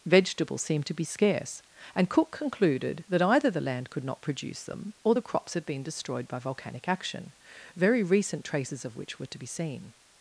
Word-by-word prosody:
Vegetables 180 -3 +5
seemed 150 -3 0
to - - -2
be 165 - -3
scarce, 200 +5 +1 0.3
and 185 -1 +3
Cook 320 +1 +4
concluded 175 - 0
that 180 -1 +3
either 265 +9 +6
the - - -2
land 125 -1 -3
could - - -6
not 130 0 -6
produce 150 -3 -5
them, 205 +2 -10
or 225 +1 +7
the 245 +2 +5
crops 225 - -4
had 170 -2 -2
been 140 -4 -5
destroyed 150 -4 -5
by 125 - -6
volcanic 130 +1 -8
action, 185 +1 -3 0.4
very 210 +6 +5
recent 190 -4 +2
traces 135 -3 -4
of 125 -3 -8
which - - -9
were - - -8
to - - -11
be 130 - -12
seen. 150 +2 -7
170 Hz, 200 wpm, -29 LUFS, 135-195 Hz, 0.4 s, or